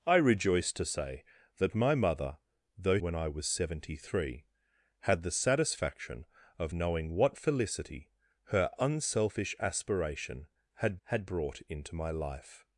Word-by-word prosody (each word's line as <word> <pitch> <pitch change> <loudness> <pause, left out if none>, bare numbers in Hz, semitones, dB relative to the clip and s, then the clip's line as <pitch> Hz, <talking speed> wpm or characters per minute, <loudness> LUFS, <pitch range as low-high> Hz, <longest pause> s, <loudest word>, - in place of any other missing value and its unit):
I 175 +2 +7
rejoice 100 - +5
to - - -3
say 65 -1 -4 0.3
that 95 - +1
my 125 +7 +5
mother, 75 - +1 0.4
though 95 0 +3
when 85 -4 -2
I 80 -1 -2
was 75 0 -5
seventy 80 -1 -1
three, 70 -1 -4 0.6
had 85 - +3
the 90 - -3
satisfaction 130 - +1 0.3
of - - -4
knowing 85 -2 -1
what 120 +10 +4
felicity 135 - -2 0.4
her - - +3
unselfish 110 -8 +1
aspiration 65 - -2 0.3
had 100 -5 -1
had 110 -5 -2
brought 85 -7 -4
into 80 +1 -9
my 80 0 -3
life. 75 -4 -7
90 Hz, 135 wpm, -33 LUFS, 80-115 Hz, 0.6 s, I